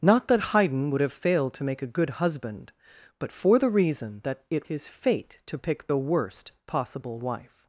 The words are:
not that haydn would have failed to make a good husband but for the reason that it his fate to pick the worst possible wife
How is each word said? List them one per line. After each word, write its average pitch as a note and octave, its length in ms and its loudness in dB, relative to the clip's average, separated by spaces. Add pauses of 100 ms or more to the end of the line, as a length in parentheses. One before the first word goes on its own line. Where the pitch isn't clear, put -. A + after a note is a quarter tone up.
not G#3+ 240 6
that A#3+ 240 2
haydn D3 380 2
would C#3 120 0
have C#3+ 120 0
failed D#3 400 0
to - 100 -8
make C3+ 200 -4
a C3 40 -8
good C#3+ 240 -2 (100)
husband A#2+ 500 -6 (480)
but - 120 -8
for G#3+ 300 4
the C4 100 2
reason D3+ 540 0
that C3+ 260 -6
it D#3 160 -2
his - 260 -8
fate - 580 -2
to D3 140 -8
pick - 260 -6
the C#3+ 120 0
worst C3+ 540 -2 (140)
possible A#2+ 540 -6
wife B2 360 -8 (120)